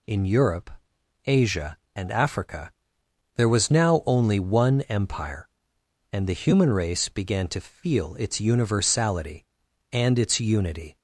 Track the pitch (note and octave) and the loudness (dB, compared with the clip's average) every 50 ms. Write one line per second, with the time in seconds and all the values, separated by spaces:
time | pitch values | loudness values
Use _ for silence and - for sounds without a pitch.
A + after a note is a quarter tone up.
0 | _ - A2 G2 F#2+ F#2+ G#2 C3 C#3+ G#2 E2+ F2+ - - - - _ _ _ _ | _ -4 -2 -2 0 2 2 2 2 2 0 -4 -10 -14 -20 -20 _ _ _ _
1 | _ _ _ _ _ C3 C#3 C3+ B2 G#2 F#2 F2 C#2+ D2 D2+ _ _ _ _ G2+ | _ _ _ _ _ 0 2 2 2 2 0 -4 -6 -8 -12 _ _ _ _ -10
2 | F#2+ F#2 - A2 C3 C#3+ - G#2 F2+ - - E2 D2+ - _ _ _ _ _ _ | -8 -4 0 0 0 0 -2 -6 -8 -8 -10 -14 -14 -14 _ _ _ _ _ _
3 | _ _ _ _ _ _ _ - A#2+ A2+ A#2 A#2 - - D3 D#3+ E3 E3+ E3 D#3 | _ _ _ _ _ _ _ 0 2 4 4 2 2 4 4 4 6 4 2 2
4 | - - B2+ B2 A#2+ A2 G#2 G2+ F#2 F#2+ G#2 A#2 A#2+ C3 C#3 C#3 - - A2 G#2 | 2 2 2 2 4 2 2 0 0 2 2 2 4 4 2 0 0 -2 -2 -2
5 | G2+ - - - D2+ D2 C#2+ - - _ _ _ _ _ _ _ _ _ _ _ | -2 -4 -4 -8 -8 -8 -10 -14 -16 _ _ _ _ _ _ _ _ _ _ _
6 | _ _ - G2+ G2 F#2 F2+ - - D3+ F3 G3 F#3 C#3+ G#2+ F#2+ E2+ E2+ F2+ - | _ _ -4 -4 -2 -2 -2 -2 2 4 4 6 4 4 2 0 0 -2 -2 -4
7 | - - _ G#2 F#2+ F#2+ G#2 F#2+ F#2 F2 - G2 - - _ _ - F3+ D3 A2 | -4 -6 _ -8 -4 -2 -2 -2 -2 -4 -6 -8 -10 -10 _ _ -4 -2 -2 0
8 | D#2 D#2+ E2 - A#2 G#2 - - G#2 A2 A#2+ B2 A#2 G2+ A2 G2+ F#2 - - B2 | -2 -4 -6 -6 -6 -6 -4 -2 0 2 2 2 2 0 0 0 0 0 0 0
9 | A2+ G#2+ F#2+ E2+ D#2+ D2 D#2 - _ _ _ _ _ _ _ _ _ _ - A#2+ | 0 0 -2 -2 -6 -8 -12 -16 _ _ _ _ _ _ _ _ _ _ -4 0
10 | A#2+ B2 B2 A#2+ A2+ - - - A#2+ G#2+ A2 G#2+ F#2+ E2+ D#2 D#2+ D#2 D2 - _ | 2 2 2 2 2 0 -2 -2 0 0 2 2 2 -2 -4 -8 -12 -14 -18 _